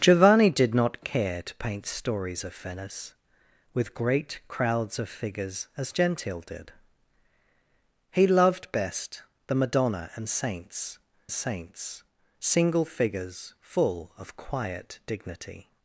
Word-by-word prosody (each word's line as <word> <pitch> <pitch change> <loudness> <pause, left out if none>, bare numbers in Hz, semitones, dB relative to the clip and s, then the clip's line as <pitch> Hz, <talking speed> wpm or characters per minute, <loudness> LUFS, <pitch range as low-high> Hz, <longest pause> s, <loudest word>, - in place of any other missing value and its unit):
Giovanni 195 +4 +10
did 130 -7 +3
not 120 -1 +2
care 95 -10 -2
to - - -9
paint 100 -4 -6
stories 95 -7 -3
of 90 -4 -10
Venice, 95 +3 -9 0.6
with 120 -4 -1
great 130 +6 -1
crowds 115 -4 -1
of 115 - -4
figures, 95 -3 -6
as 135 -2 -3
Gentile 170 - 0
did. - - -14 1.4
He 185 +2 +6
loved 185 -1 +5
best - - -3 0.2
the - - -2
Madonna 125 -9 +1
and 110 -1 -8
saints 105 -7 -2 0.3
saints, 85 -1 -5 0.4
single 170 -1 +4
figures 100 - -4
full 85 -3 -1
of - - -14
quiet - - -7
dignity. - - -10
115 Hz, 115 wpm, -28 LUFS, 95-155 Hz, 1.4 s, Giovanni